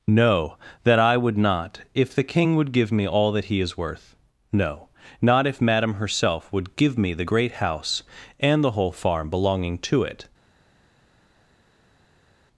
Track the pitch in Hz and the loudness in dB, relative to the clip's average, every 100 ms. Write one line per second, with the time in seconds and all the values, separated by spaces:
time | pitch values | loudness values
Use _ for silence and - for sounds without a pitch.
0 | - 107 117 92 78 - - - 120 113 | 4 4 6 2 -2 -10 -20 -2 2 4
1 | 113 123 120 104 104 87 82 - - 135 | 4 2 0 0 0 0 -6 -16 -8 -2
2 | 127 - 135 170 165 160 143 123 110 110 | 0 -2 -2 0 2 0 0 0 0 0
3 | 98 101 107 104 95 101 90 - 82 78 | 0 0 2 0 -2 -2 -2 -6 -8 -10
4 | - _ _ _ _ 104 85 73 - _ | -18 _ _ _ _ -2 -2 -6 -18 _
5 | - - 117 127 139 131 117 110 113 101 | -20 -2 2 2 0 0 0 2 0 -4
6 | 104 - 107 82 - 98 92 - 147 117 | -6 -2 -2 -2 -4 -6 -6 -2 0 2
7 | 92 82 85 110 120 - 95 78 - - | -2 -2 -2 0 -2 -4 -4 -4 -6 -8
8 | - - - _ 143 151 139 107 92 - | -10 -20 -20 _ 0 2 0 0 -2 -2
9 | 95 82 78 90 98 95 87 87 - 143 | -2 -2 -2 0 0 0 -2 -6 -2 -2
10 | 78 - - _ _ _ _ _ _ _ | -2 -8 -20 _ _ _ _ _ _ _
11 | _ _ _ _ _ _ _ _ _ _ | _ _ _ _ _ _ _ _ _ _
12 | _ _ _ _ _ | _ _ _ _ _